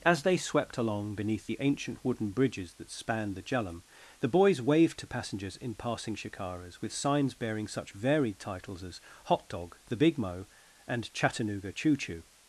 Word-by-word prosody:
As 170 +1 +6
they 185 -1 +6
swept 150 -4 0
along 105 -3 -1
beneath 105 +1 -2
the 110 - -4
ancient 140 -1 -1
wooden 110 -4 0
bridges 100 -7 0
that - - -15
spanned 110 -4 -3
the 95 - -9
Jhelum, 95 -11 -2 0.4
the - - +2
boys 190 -4 +7
waved 155 +6 +6
to - - -9
passengers 105 -6 -6
in 120 -5 -7
passing 115 -1 -4
shikaras 90 -4 -9
with 110 - -6
signs 140 -2 +2
bearing 110 -3 -4
such - - -7
varied 125 -1 +2
titles 95 -2 -9
as 90 -2 -11 0.2
Hot - - +2
Dog, 85 0 -9
The - - -3
Big 155 +1 +6
Mo, 95 -4 -4 0.4
and 115 -3 -3
Chattanooga 100 -4 -1
Choo 155 -3 +4
Choo. 85 - -6
110 Hz, 180 wpm, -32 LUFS, 100-135 Hz, 0.4 s, boys